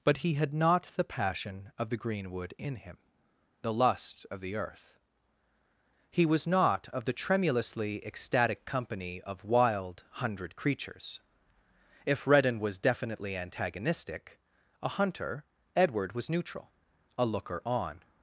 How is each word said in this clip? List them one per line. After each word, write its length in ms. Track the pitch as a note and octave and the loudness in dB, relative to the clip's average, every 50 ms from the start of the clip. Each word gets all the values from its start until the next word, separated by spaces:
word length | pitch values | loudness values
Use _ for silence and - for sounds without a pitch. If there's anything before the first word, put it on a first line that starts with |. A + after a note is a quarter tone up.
| _ | _
But 140 | D3 D3 | 4 2
he 160 | - - F3 D3+ | 4 2 0 2
had 200 | C#3 D#3 C#3+ D3 | 2 2 0 2
not 360 | D#3 D#3+ E3 F3 F3+ - - - | 4 4 6 4 4 2 -4 -2
the 80 | - F3 | -2 -2
passion 680 | - - - G#2 F#2+ F#2+ - - G#2+ F#2+ F#2+ G2 A2+ _ | -2 0 0 0 0 0 -2 -6 -8 -8 -10 -12 -14 _
of 120 | - A#2 G#2+ | -6 -2 -2
the 80 | A#2+ | -2
greenwood 560 | A2 - A#2 G#2+ G2+ G2 F#2 F2+ F2+ F2+ F2+ - | -4 -2 -4 -4 -4 -6 -6 -6 -6 -6 -8 -10
in 200 | - - C#3+ C3 | -8 -8 -8 -8
him, 200 | G2+ - F2+ F2 _ _ _ _ _ _ _ _ _ _ _ _ _ | -8 -10 -14 -16 _ _ _ _ _ _ _ _ _ _ _ _ _
the 120 | - A2+ A2 | -4 -2 2
lust 520 | A#2 B2+ B2 G2+ - - - - - - - | 4 4 4 4 2 -4 -6 -6 -8 -10 -12
of 80 | - G2 | -10 -8
the 160 | F#2 F#2 G2+ | -6 -6 -4
earth. 420 | G#2+ F#2+ - - - - - _ _ _ _ _ _ _ _ _ _ _ _ _ _ _ _ _ _ _ _ _ _ _ _ | -4 -4 -6 -8 -16 -20 -20 _ _ _ _ _ _ _ _ _ _ _ _ _ _ _ _ _ _ _ _ _ _ _ _
He 160 | - F3 E3+ | 2 2 4
was 200 | D3+ D#3+ D#3 - | 4 4 2 2
not 440 | E3 F#3 F#3+ F3 B2 G2 G2 - - | 2 2 4 4 4 2 0 -4 -6
of 160 | - B2+ A#2+ | -8 -4 -2
the 80 | C3 B2 | -2 -2
tremulously 920 | - - - F#3+ G3 F#3 D#3+ B2+ A#2+ A2+ - - A2+ G#2+ G#2 G#2+ G#2 - | -2 0 0 2 2 4 2 2 2 0 0 -2 -4 -4 -4 -4 -6 -8
ecstatic 600 | G#2+ - - - - - B2+ A#2+ A2+ G#2 - _ | -8 -6 -6 -4 0 2 4 4 2 0 -4 _
company 560 | - - C3 A#2 - A2 G2 F2+ F2+ F2+ F#2 | -4 -4 -4 -4 -4 -8 -6 -6 -8 -8 -8
of 240 | - G2 G2 F#2 - | -8 -10 -10 -8 -2
wild, 580 | G#2 A#2 A#2+ B2 A#2+ G#2+ G2+ F#2+ F#2 F2 - - _ | 2 4 6 6 6 4 0 -4 -6 -12 -14 -20 _
hundred 440 | - - B2 A2+ G2+ F#2+ F#2 F2 - | -8 -6 -4 -4 -4 -6 -8 -10 -10
creatures. 680 | - - C#3+ C3+ - - - - - - - - - _ _ _ _ _ _ _ _ _ _ _ _ _ _ _ - - | -2 -2 -2 -2 -2 -6 -12 -12 -14 -12 -12 -14 -14 _ _ _ _ _ _ _ _ _ _ _ _ _ _ _ -6 0
If 200 | C3 C#3+ - - | 0 0 0 6
Reddin 320 | C3+ C#3+ C#3+ C3 B2+ A#2+ G#2+ | 6 6 8 8 4 0 0
was 200 | G#2 G#2 F#2+ F#2 | -2 -4 -4 2
definitely 580 | - C3 A#2+ - - A2+ A2 - G2+ G2+ F#2+ | 2 2 2 2 -4 -6 -6 -6 -6 -6 -4
antagonistic, 1040 | F#2 F2+ F#2 - - G#2 F2+ - F2+ G#2+ D3+ E3+ - - - D#2 D#2+ _ - - _ _ _ _ _ _ _ _ _ - | -6 -6 -8 -4 -4 -4 -4 -4 -4 -2 -2 -2 -2 -2 -4 -8 -10 _ -16 -20 _ _ _ _ _ _ _ _ _ -6
a 60 | - | -6
hunter, 560 | - - G3+ F#3+ F3 - - C#2 G2+ D3 - _ _ _ _ _ _ | 0 0 -2 -2 0 -4 -6 -6 -6 -8 -10 _ _ _ _ _ _
Edward 380 | F3 F#3 E3+ A2+ G#2+ F#2+ F#2 G2+ | 4 4 4 4 -2 -2 -2 -4
was 160 | A#2+ - - | -6 -4 -2
neutral, 420 | D#3 F3 E3+ - - - - _ _ _ _ _ _ _ _ _ _ | -2 -2 -4 -4 -10 -12 -14 _ _ _ _ _ _ _ _ _ _
a 80 | - B2+ | 0 0
looker 360 | A#2 G#2+ G2 - - F2+ E2+ _ | 0 0 -4 -4 -6 -8 -6 _
on. 360 | A#2 B2 A#2 F#2 D#2+ D2 F2+ _ _ _ _ | -2 -2 -2 -2 -4 -8 -12 _ _ _ _